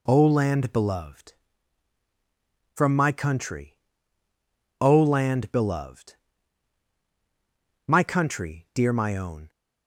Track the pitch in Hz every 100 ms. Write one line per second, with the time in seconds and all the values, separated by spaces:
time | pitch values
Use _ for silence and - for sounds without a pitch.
0 | - 135 151 147 139 139 123 117 104 92
1 | 78 69 - _ _ _ _ _ _ _
2 | _ _ _ _ _ _ _ - 143 139
3 | 143 143 143 135 - 76 71 _ _ _
4 | _ _ _ _ _ _ _ _ 135 151
5 | 151 139 135 131 113 123 104 82 67 64
6 | - _ _ _ _ _ _ _ _ _
7 | _ _ _ _ _ _ _ _ - 165
8 | - 180 156 - 85 82 _ - 120 120
9 | 107 98 92 78 78 _ _ _